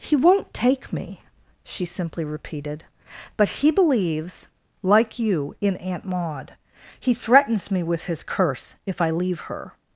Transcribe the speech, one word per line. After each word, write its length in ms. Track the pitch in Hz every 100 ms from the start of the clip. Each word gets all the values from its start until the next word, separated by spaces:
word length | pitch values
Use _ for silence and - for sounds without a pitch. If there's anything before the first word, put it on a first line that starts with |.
"He 120 | -
won't 360 | 285 311 392 -
take 400 | - 247 269 -
me," 300 | 151 - 202 _ _ _ _
she 220 | - -
simply 400 | 180 - 170 -
repeated. 600 | 151 151 - 147 147 156 - _ _ - - -
"But 120 | 202
he 200 | - 294
believes, 760 | 302 339 247 175 156 170 - - _ _ _
like 380 | 185 208 233 -
you, 360 | 220 170 143 -
in 160 | 202 185
Aunt 280 | 180 180
Maud. 500 | 185 185 170 143 135 - _ _ - -
He 140 | -
threatens 560 | 240 - 254 254 226 -
me 140 | 185
with 220 | 165 170
his 180 | - 160
curse 500 | - - 170 135 - - -
if 120 | -
I 120 | 165
leave 300 | 160 180 175
her." 320 | - 87 65 _ _